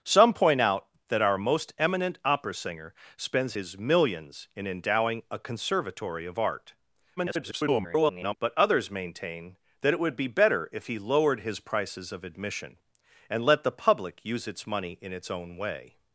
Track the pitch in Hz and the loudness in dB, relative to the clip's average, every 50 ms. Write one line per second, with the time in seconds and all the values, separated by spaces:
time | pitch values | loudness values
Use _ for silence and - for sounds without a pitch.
0 | _ - - 190 226 240 - - 196 165 143 127 117 104 98 101 _ _ _ _ | _ 4 8 8 8 8 8 6 6 6 6 6 4 4 4 2 _ _ _ _
1 | _ _ 117 107 107 101 98 95 101 120 147 160 - - - - 156 170 185 185 | _ _ 2 4 6 4 4 4 2 2 0 0 -2 -8 -4 0 0 0 2 0
2 | 180 185 175 - - 135 143 135 - 104 92 - - 92 85 80 80 80 _ _ | -2 -4 -6 -2 0 0 0 2 0 -8 -8 -6 -8 -8 -8 -8 -12 -16 _ _
3 | - - - - - - - 131 131 127 - 104 95 85 90 98 104 127 165 180 | -20 -20 -14 -12 -10 -2 0 0 0 0 -4 -6 -6 -6 -10 -8 0 2 4 4
4 | 160 120 90 80 78 71 71 - - _ _ 101 98 98 92 90 82 104 104 110 | 4 2 0 -6 -10 -14 -18 -20 -20 _ _ -8 -6 -6 -6 -4 -2 0 2 2
5 | 113 113 113 117 _ _ 110 101 - - 120 - - - 190 190 131 98 - - | 2 0 -2 -4 _ _ -12 -10 -8 -8 -8 -6 -4 -2 -2 -2 -2 -4 -8 -8
6 | 107 92 82 82 85 90 87 113 110 95 71 64 _ - _ _ _ _ _ _ | -8 -6 -6 -6 -8 -6 -4 0 0 0 -2 -4 _ -20 _ _ _ _ _ _
7 | _ _ _ 185 180 180 - 165 - - - - 151 147 139 113 95 - - 156 | _ _ _ -6 -6 -4 -4 -6 -8 -6 -6 -2 0 2 2 0 0 0 0 2
8 | 160 151 92 87 87 101 104 _ 117 117 - 156 170 214 190 131 107 - 101 95 | 2 2 0 -2 -6 -6 -4 _ -4 -2 2 2 2 4 2 0 0 -2 -6 -6
9 | 92 87 85 - - 87 85 85 85 90 92 _ _ _ _ _ - 139 160 151 | -6 -6 -8 -10 -10 -10 -10 -10 -12 -16 -18 _ _ _ _ _ 0 0 0 0
10 | 170 165 135 117 135 131 110 180 208 214 123 87 80 - - 107 - - 120 107 | -2 -4 -2 -4 -6 -4 2 4 4 4 4 0 -4 -6 -10 -12 -8 -8 -8 -8
11 | 98 110 135 151 156 147 131 107 98 113 101 - _ - - 107 98 - - 95 | -4 0 2 4 4 2 0 0 -4 -8 -8 -8 _ -4 -4 -2 -2 -4 -8 -12
12 | 92 - 101 90 95 90 78 92 101 104 - - - 65 55 _ _ _ _ _ | -10 -10 -12 -12 -12 -14 -10 -8 -8 -8 -6 -8 -12 -14 -18 _ _ _ _ _
13 | _ _ _ _ _ _ 107 113 117 135 151 147 - 131 - - - 220 208 135 | _ _ _ _ _ _ -4 0 4 4 4 4 4 -4 -4 2 2 2 2 2
14 | 95 87 - - _ 104 117 117 - 110 92 - - 110 107 101 92 87 90 _ | 0 -10 -10 -10 _ -6 -6 -6 -6 -8 -10 -10 -8 -4 -4 -4 -4 -6 -10 _
15 | - 95 92 90 - - 98 90 87 87 87 87 101 104 82 67 62 69 _ _ | -10 -10 -10 -10 -8 -8 -8 -8 -8 -12 -10 -8 -6 -6 -6 -8 -12 -18 _ _
16 | _ _ | _ _